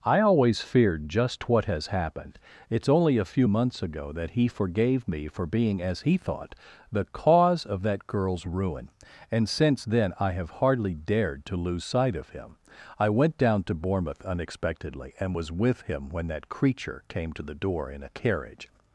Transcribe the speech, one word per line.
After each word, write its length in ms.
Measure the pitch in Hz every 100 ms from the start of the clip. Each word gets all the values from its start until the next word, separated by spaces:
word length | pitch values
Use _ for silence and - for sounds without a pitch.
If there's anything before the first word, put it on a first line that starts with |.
I 160 | 117 160
always 420 | 214 170 120 107
feared 480 | - 127 110 80 76
just 380 | 98 123 - -
what 180 | 117
has 220 | 104 80 -
happened. 520 | 92 80 - 78 - - - -
It's 180 | 110 -
only 280 | 151 165 120
a 80 |
few 220 | 92 -
months 380 | 123 107 123 -
ago 300 | 85 76 71
that 180 | 76 82
he 160 | 117 120
forgave 640 | - 95 85 120 131 -
me 180 | 78 73
for 180 | -
being, 360 | 85 110 113 98
as 220 | 90 90
he 140 | 147 180
thought, 380 | - - - - - - -
the 140 | 104
cause 640 | 92 - - 170 175 175
of 160 | - 98
that 260 | 104 101 -
girl's 380 | 101 95 90
ruin; 460 | 90 90 95 69 60 _ - - -
and 200 | 113 107
since 340 | - 151 135
then 300 | - 117 98 -
I 140 | 98
have 300 | 90 85 -
hardly 320 | 131 127 101
dared 520 | 80 78 104 95 69 -
to 100 | 90
lose 260 | 87 90
sight 340 | - 127 131
of 140 | 85 -
him. 280 | 71 58 - _ - - -
I 100 | 107
went 300 | 107 160 -
down 240 | 123 104
to 120 | 87
Bournemouth 480 | 82 92 98 80 -
unexpectedly, 920 | 95 87 80 - 85 80 90 - - -
and 160 | 95
was 160 | 87 80
with 340 | 82 120 -
him 260 | - 73 69
when 180 | 87 82
that 220 | 78 -
creature 540 | - 139 127 - - _
came 240 | 95 82
to 100 | 78
the 140 | 73 73
door 340 | 98 85 67
in 140 | 71
a 60 | 67
carriage. 600 | - 123 85 60 - - _ _